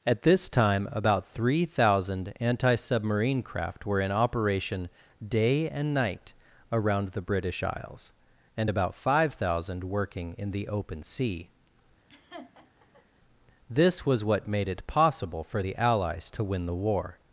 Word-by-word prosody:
At 120 -2 +1
this 180 +3 +6
time 100 -5 +3
about 105 -3 +1
three 130 +9 +1
thousand 100 - +2
anti 120 +1 +3
submarine 115 +2 0
craft - - -7
were 100 -1 +1
in 95 0 -1
operation 100 -5 0 0.4
day 120 +9 +2
and 145 +1 -3
night 125 -10 -2 0.4
around 105 -3 +1
the 100 - -6
British 90 -1 -2
Isles, - - -6 0.5
and 110 -1 +1
about 95 -4 0
five 150 +2 +3
thousand 90 +1 -3
working 95 -3 -5
in 100 -1 -6
the 100 +1 -5
open 100 -7 -6
sea. 90 - -3 2.2
This 175 +8 +4
was 130 -7 +2
what 105 -2 +1
made 105 -1 -1
it 95 0 -6
possible 100 - +2
for 90 +6 -4
the 95 -1 -4
Allies 110 -7 +1
to 110 - -4
win 95 -3 -3
the 85 - -4
war. 105 +3 -2
105 Hz, 140 wpm, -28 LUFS, 95-120 Hz, 2.2 s, this